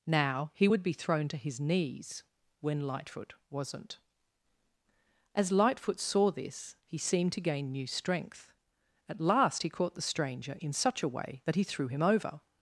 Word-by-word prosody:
Now 150 -2 +2
he 200 - +5
would 210 -2 +5
be 175 -3 0
thrown 155 -3 0
to 160 - -5
his 145 -2 -6
knees 160 -1 -2 0.4
when 150 -1 -2
Lightfoot 135 +1 -8 0.2
wasn't. 140 -1 -7 1.4
As 200 -2 +2
Lightfoot 205 -1 +3
saw 200 0 +4
this, - - -9
he 165 - -8
seemed 180 +2 +2
to 210 - -4
gain 140 -6 -2
new 135 -1 -5
strength. 180 +7 -4 0.5
At - - -9
last 250 +4 +5
he 170 - -2
caught 175 0 -2
the 170 - -9
stranger 140 -3 -2
in 150 -2 -5
such 255 - +2
a 160 - +1
way 130 0 -8
that 160 +1 0
he 200 - +4
threw 145 -7 -3
him 140 +5 -3
over. 180 -5 +3
160 Hz, 170 wpm, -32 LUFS, 140-185 Hz, 1.4 s, he